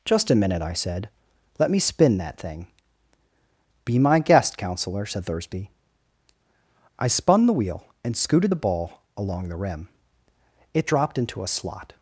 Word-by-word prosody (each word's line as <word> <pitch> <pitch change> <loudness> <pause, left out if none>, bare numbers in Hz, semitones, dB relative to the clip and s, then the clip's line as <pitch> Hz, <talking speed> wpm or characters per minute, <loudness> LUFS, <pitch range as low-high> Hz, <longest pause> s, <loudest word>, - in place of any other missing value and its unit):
"Just 220 -6 +3
a - - +6
minute," 95 -5 +1
I 80 +2 -6
said. 90 +4 -4 0.5
"Let 155 - +3
me 195 +2 +2
spin 155 - +4
that 80 -6 -8
thing." 80 +2 -11 1.2
"Be 120 +1 0
my 145 +4 +6
guest, 160 +1 +5
counselor," 90 +2 -5
said 100 -3 -7
Thursby. 85 +4 -8 1.3
I 125 - 0
spun 190 - +5
the 235 - +5
wheel 90 - -3 0.2
and 120 -1 -4
scooted 180 - +2
the 190 - +1
ball 85 - -4 0.2
along 95 -3 -6
the 85 - -9
rim. 95 -3 -8 0.8
It 160 0 0
dropped 150 -2 0
into 120 -2 -4
a - - -8
slot. - - -6
100 Hz, 160 wpm, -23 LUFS, -, 1.3 s, a